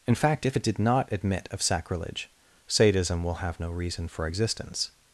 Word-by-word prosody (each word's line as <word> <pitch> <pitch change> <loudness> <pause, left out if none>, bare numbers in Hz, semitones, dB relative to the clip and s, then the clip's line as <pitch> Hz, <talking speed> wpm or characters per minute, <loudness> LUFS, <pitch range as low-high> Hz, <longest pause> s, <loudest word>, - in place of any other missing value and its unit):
In 120 - +5
fact, 150 0 +2
if 130 - +2
it - - 0
did 110 - 0
not 120 +5 +3
admit 95 -3 -2
of - - -8
sacrilege, - - -1 0.4
sadism 95 -5 +4
will 85 0 -2
have 85 -1 -6
no 85 0 -5
reason 85 -1 -5
for 80 -3 -5
existence. 100 +7 -2
95 Hz, 185 wpm, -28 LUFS, 85-115 Hz, 0.4 s, In